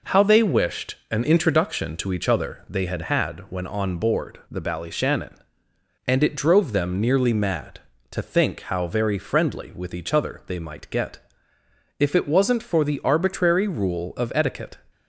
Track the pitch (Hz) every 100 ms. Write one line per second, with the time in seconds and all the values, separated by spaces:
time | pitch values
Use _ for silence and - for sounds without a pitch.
0 | - 190 202 220 214 120 87 - - -
1 | _ 110 120 165 165 151 190 - 80 80
2 | 101 90 - 110 69 - - 95 90 90
3 | 85 143 80 80 92 92 90 101 98 87
4 | 113 98 73 - - 95 85 82 85 -
5 | 131 139 73 - _ _ _ _ _ _
6 | - 131 147 143 147 196 156 104 87 92
7 | 117 135 127 110 101 85 - - - _
8 | _ - - 170 127 - - 92 87 110
9 | 110 101 - 151 165 80 67 78 90 90
10 | 85 151 90 - - 90 82 78 - 120
11 | 107 - _ _ _ _ _ _ _ _
12 | 143 175 139 165 202 240 - 165 147 143
13 | - 156 185 - 175 175 208 139 95 87
14 | 87 - 120 - 139 - - - _ _